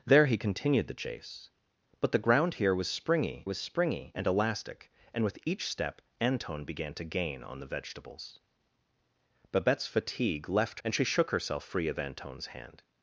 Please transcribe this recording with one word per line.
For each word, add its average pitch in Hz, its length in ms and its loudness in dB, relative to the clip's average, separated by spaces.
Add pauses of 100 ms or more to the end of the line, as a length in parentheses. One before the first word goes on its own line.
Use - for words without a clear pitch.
There 147 200 10
he 123 120 4
continued 107 500 2
the - 80 -8
chase, - 540 -10 (500)
but 143 120 2
the - 60 2
ground 127 380 4
here 98 180 4
was 92 160 0
springy 104 560 0
was 98 160 -4
springy 120 540 -2
and 101 140 -2
elastic, 104 640 0 (220)
and 117 100 0
with 104 220 -2
each 185 220 -2
step - 340 -4 (200)
Antone 113 440 -2
began 76 300 -6
to - 100 -8
gain 80 380 -4
on 64 180 -12
the 69 40 -10
vegetables. - 760 -12 (1120)
Babette's 98 340 2
fatigue 98 640 -2
left 107 360 0
and 110 100 -2
she 139 100 0
shook - 280 0
herself 82 320 -2
free 85 240 -2
of 73 100 -2
Antone's 69 500 -8
hand. - 360 -16 (180)